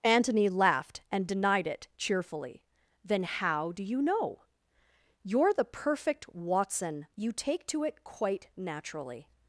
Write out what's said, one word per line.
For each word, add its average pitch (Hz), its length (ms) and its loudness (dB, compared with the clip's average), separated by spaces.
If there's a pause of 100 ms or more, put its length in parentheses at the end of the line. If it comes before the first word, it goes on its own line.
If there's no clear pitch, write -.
Antony 226 460 4
laughed 180 520 2 (100)
and 196 160 0
denied 196 400 2
it - 280 -8
cheerfully. 160 680 -4 (400)
"Then 196 200 0
how 165 480 -2
do 175 120 -8
you 233 180 -2
know?" 349 440 0 (760)
"You're 269 320 4
the - 120 0
perfect - 680 -4
Watson. 170 800 -2
You 220 160 -4
take 285 380 -4
to 302 140 -4
it 302 200 -6
quite - 520 -4
naturally. 151 720 -10 (220)